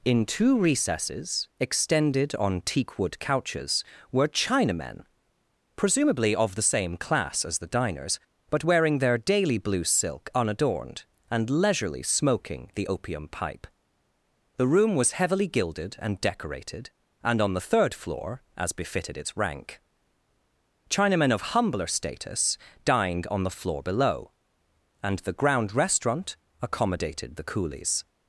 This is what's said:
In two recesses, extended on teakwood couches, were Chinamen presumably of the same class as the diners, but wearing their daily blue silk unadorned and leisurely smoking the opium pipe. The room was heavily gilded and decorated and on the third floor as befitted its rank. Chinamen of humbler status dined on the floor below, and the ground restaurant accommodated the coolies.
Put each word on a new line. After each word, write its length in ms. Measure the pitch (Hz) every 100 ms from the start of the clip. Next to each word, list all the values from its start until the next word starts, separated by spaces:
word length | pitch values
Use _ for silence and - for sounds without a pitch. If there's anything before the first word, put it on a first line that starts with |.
In 220 | 131 120
two 340 | 107 - 240 254
recesses, 880 | 175 131 - 80 - 101 160 - - _
extended 720 | 131 - - 156 151 135 143
on 260 | 104 101 92
teakwood 580 | - - 120 - 90 -
couches, 640 | - 135 - - 67 - - - -
were 160 | 127 147
Chinamen 760 | - - 269 170 85 64 50 - _ _ _ _ _ _
presumably 600 | - 202 269 294 139 110
of 180 | 95 110
the 80 | 95
same 340 | - 113 90
class 500 | 87 - 151 87 -
as 120 | 82 -
the 100 | -
diners, 520 | 120 123 76 71 - _ _ _
but 120 | 143
wearing 360 | 160 175 160 147
their 180 | 131 120
daily 400 | 143 202 180 110
blue 260 | 104 95
silk 460 | 82 - 92 65 -
unadorned 720 | 127 113 101 143 85 62 - - _ _
and 180 | 117 113
leisurely 540 | 147 208 185 98 67
smoking 680 | - - 143 120 - 67 62
the 120 | - 98
opium 420 | 92 - 76 76
pipe. 380 | - 82 - - _ _ _ _ _ _ _ _ -
The 100 | 127
room 280 | 175 220 170
was 180 | 120
heavily 340 | - 180 190 196
gilded 480 | 123 85 80 85 -
and 200 | 107 98
decorated 680 | 104 - 78 67 - - - _ _ _
and 160 | 117 117
on 140 | 101
the 120 | 92 -
third 280 | 226 151
floor 480 | - - 67 90 123 _ -
as 160 | 90
befitted 420 | - 85 92 - 76
its 220 | 73 -
rank. 420 | 101 71 - - _ _ _ _ _ _ _ _ _ _ _
Chinamen 440 | - 202 180 143
of 80 | 107
humbler 460 | - 233 226 120 85
status 720 | - 76 - - - - - - -
dined 420 | - 127 92 87 87
on 160 | 101
the 120 | 92 -
floor 260 | 95 73
below, 500 | 69 104 135 71 - _ _ _ _ _ _ _
and 180 | 101 95
the 140 | -
ground 400 | 87 143 135 104
restaurant 600 | 110 185 - 120 139 190 - _ _
accommodated 720 | - - 107 87 80 - - 78
the 80 |
coolies. 600 | 80 107 82 67 85 - - _